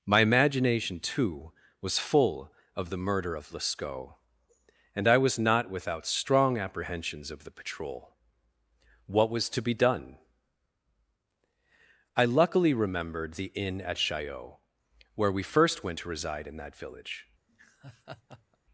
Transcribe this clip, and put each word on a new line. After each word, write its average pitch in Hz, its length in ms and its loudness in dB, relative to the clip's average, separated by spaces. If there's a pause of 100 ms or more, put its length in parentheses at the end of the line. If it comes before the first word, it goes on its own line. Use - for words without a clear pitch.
My 104 160 6
imagination 120 760 2
too 82 540 -4 (280)
was - 180 -2
full 87 520 2 (240)
of 92 140 -6
the 92 80 -4
murder 90 380 -2
of 73 180 -12
Lescaut, 67 640 -8 (800)
and 101 120 0
I 120 100 8
was 135 220 2
not 113 300 2
without 87 360 -6
strong 135 520 2
apprehensions 82 720 -6
of 73 120 -12
the - 80 -16
patrol. - 640 -10 (920)
What 107 240 4
was 113 200 -2
to - 120 -2
be 117 120 0
done? 101 440 2 (2000)
I 123 100 6
luckily 160 480 4
remembered 82 600 -2
the 95 200 -6
inn 98 260 -4
at 90 160 -4
Chaillot, 69 600 -6 (580)
where 104 160 2
we 95 120 -2
first 160 400 2
went 85 160 -6
to 87 100 -10
reside 76 380 -6
in 76 100 -12
that 73 180 -12
village. - 540 -14 (1400)